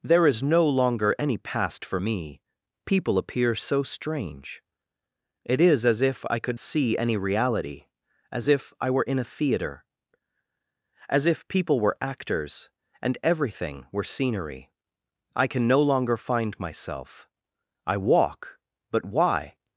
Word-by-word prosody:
"There 170 +1 +6
is 135 -5 +3
no 165 +3 +5
longer 125 -6 +2
any 145 -6 0
past - - -3
for 95 - -3
me; 90 -9 -4 0.4
people 190 -1 +1
appear 120 -2 0
so 140 +4 0
strange; 120 - -7 0.8
it 125 +4 0
is 155 -9 +6
as 120 0 +4
if 135 -2 +1
I 120 - +1
could 120 +1 -4
see 130 -6 +1
any 115 -1 0
reality, 100 - -1 0.5
as 125 +2 -3
if 145 -2 +2
I 130 - -1
were 130 - +1
in 135 - 0
a 125 -2 -3
theatre; 130 - -2 1.3
as 140 +2 +3
if 170 -1 +1
people 170 -8 +1
were 105 -2 +2
actors, 125 - -4 0.3
and 125 0 -1
everything 100 - -1
were 100 0 -2
scenery; 95 - -4 0.6
I 130 +2 +3
can 125 -3 0
no 130 +4 +6
longer 130 -5 +2
find 115 -2 -2
myself; 80 -5 -7 0.6
I 95 +2 +1
walk, 95 - +1 0.3
but - - 0
why? - - +1
125 Hz, 145 wpm, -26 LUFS, 105-140 Hz, 1.3 s, There